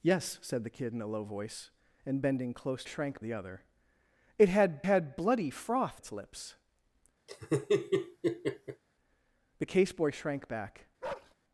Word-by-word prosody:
"Yes," 175 -1 +3
said 125 -4 -3
the 115 - -7
Kid 120 -4 -6
in 120 - -4
a 105 - -6
low 105 0 -4
voice, 105 +1 -8 0.4
and 135 0 -1
bending 130 -3 +1
close 130 0 -5
shrank 140 -4 -5
the 115 +1 -5
other; 95 -3 -9 0.7
"it 210 -2 +10
had 185 -6 +5
had 180 -7 +3
bloody 200 - +2
froth 235 - -1
its - - -15
lips!" - - -11 3.0
The - - -1
Case 185 -1 +5
boy 160 -5 +2
shrank 140 -1 -5
back. 110 -5 -8
135 Hz, 135 wpm, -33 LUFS, 115-180 Hz, 3.0 s, it